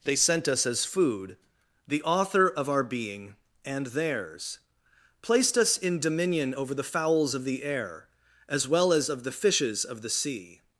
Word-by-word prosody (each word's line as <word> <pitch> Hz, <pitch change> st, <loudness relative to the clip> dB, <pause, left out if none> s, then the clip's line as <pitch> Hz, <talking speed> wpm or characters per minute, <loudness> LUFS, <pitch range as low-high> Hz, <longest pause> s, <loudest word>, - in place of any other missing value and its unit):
They 140 Hz, -, 0 dB
sent 165 Hz, +4 st, +4 dB
us 130 Hz, -, +3 dB
as 120 Hz, -1 st, 0 dB
food: 95 Hz, -, -1 dB, 0.5 s
the 145 Hz, +1 st, -1 dB
Author 190 Hz, +3 st, +3 dB
of 145 Hz, -4 st, -4 dB
our 140 Hz, -1 st, +2 dB
being 105 Hz, -6 st, -7 dB, 0.3 s
and 135 Hz, 0 st, -5 dB
theirs 150 Hz, +4 st, -5 dB, 0.6 s
placed 240 Hz, +1 st, +3 dB
us 230 Hz, 0 st, +5 dB
in 180 Hz, -5 st, -2 dB
dominion 160 Hz, -3 st, 0 dB
over 135 Hz, 0 st, -5 dB
the 140 Hz, -1 st, -5 dB
fowls 160 Hz, -1 st, +1 dB
of 135 Hz, -1 st, -5 dB
the 135 Hz, +1 st, -4 dB
air 145 Hz, -2 st, -6 dB, 0.4 s
as 140 Hz, -2 st, -1 dB
well 175 Hz, +3 st, +4 dB
as 150 Hz, -5 st, +3 dB
of 125 Hz, -2 st, -6 dB
the 130 Hz, -, -5 dB
fishes 115 Hz, -, +1 dB
of 115 Hz, -3 st, -12 dB
the 115 Hz, -, -8 dB
sea. 95 Hz, -12 st, -3 dB
145 Hz, 170 wpm, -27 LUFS, 130-170 Hz, 0.6 s, us